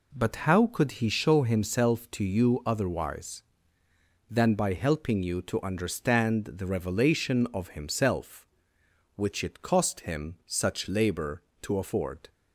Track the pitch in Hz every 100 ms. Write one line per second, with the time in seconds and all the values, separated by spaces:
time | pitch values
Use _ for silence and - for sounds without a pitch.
0 | _ 127 113 - 151 185 233 - 147 -
1 | 110 - - 156 120 110 101 - 120 113
2 | - - 98 101 123 123 - 110 92 85
3 | 76 - - - _ _ _ _ _ _
4 | _ _ _ 110 113 104 101 87 123 156
5 | - 104 90 90 - - 95 90 90 -
6 | - 117 113 110 104 78 92 95 87 92
7 | 143 160 - 123 120 98 87 - 73 -
8 | 135 80 - - _ _ _ _ _ _
9 | _ - 101 - - - - 180 165 -
10 | - 78 78 90 _ - 104 - - 98
11 | 110 85 76 76 _ _ - 98 92 107
12 | 69 69 - _ _